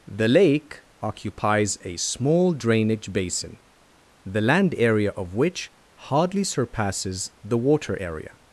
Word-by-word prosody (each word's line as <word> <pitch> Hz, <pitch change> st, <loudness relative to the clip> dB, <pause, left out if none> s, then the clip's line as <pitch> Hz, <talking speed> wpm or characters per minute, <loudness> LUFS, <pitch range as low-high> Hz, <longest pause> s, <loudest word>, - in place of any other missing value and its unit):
The 110 Hz, +2 st, -1 dB
lake 145 Hz, +5 st, +4 dB, 0.2 s
occupies 105 Hz, -1 st, -1 dB
a 90 Hz, -3 st, -9 dB
small 160 Hz, -, +2 dB
drainage 110 Hz, -, 0 dB
basin, 95 Hz, -4 st, -4 dB, 0.7 s
the 95 Hz, +3 st, -2 dB
land 175 Hz, -, +4 dB
area 110 Hz, -3 st, +3 dB
of 95 Hz, -2 st, -10 dB
which 165 Hz, -, -1 dB, 0.2 s
hardly 180 Hz, +8 st, 0 dB
surpasses 105 Hz, -, -3 dB
the 120 Hz, +3 st, 0 dB
water 145 Hz, +5 st, +1 dB
area. 80 Hz, -4 st, -10 dB
110 Hz, 120 wpm, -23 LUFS, 100-145 Hz, 0.7 s, lake